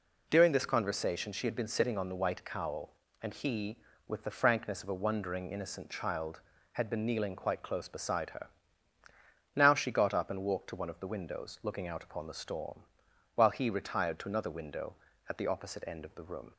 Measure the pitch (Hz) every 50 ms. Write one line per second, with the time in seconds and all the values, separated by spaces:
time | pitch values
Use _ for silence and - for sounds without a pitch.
0 | _ _ _ _ _ _ - 160 170 170 143 131 - - - 120 104 98 98 -
1 | - 98 87 87 - 107 98 - - 117 110 123 113 107 - - 113 123 110 98
2 | 92 92 92 90 95 90 90 - - - - 101 85 78 73 76 76 - _ _
3 | _ _ _ _ - 107 101 - - 143 120 107 104 104 113 - - - - _
4 | _ - 107 104 - 107 - - - 123 117 110 - - 98 - - 98 98 92
5 | 98 107 110 107 95 92 90 92 92 85 95 101 101 95 - 101 78 - - -
6 | - 104 87 80 80 80 78 - - _ _ _ _ _ _ - 117 107 117 110
7 | 110 117 120 110 107 101 92 - - 107 95 - - - 104 90 82 - - 78
8 | - - 95 85 80 - - - - - _ _ _ _ _ _ _ _ _ _
9 | _ - - - - - _ _ _ _ _ 139 143 143 147 - - 131 113 120
10 | 104 98 101 90 85 - 98 95 95 101 98 90 - - - 90 90 85 82 -
11 | 95 92 107 101 87 76 80 - - - - - - 110 101 101 92 87 85 80
12 | - - - 87 78 80 - - - - 95 80 76 - - - - _ _ _
13 | _ _ _ _ _ _ _ - 113 107 - - 131 117 95 98 - - - 107
14 | 92 85 82 - - 101 98 107 98 90 76 82 78 73 73 78 73 - - -
15 | - _ _ _ _ - - - 101 92 95 - - - - - - 95 85 82
16 | 76 78 - 87 80 82 87 71 55 55 -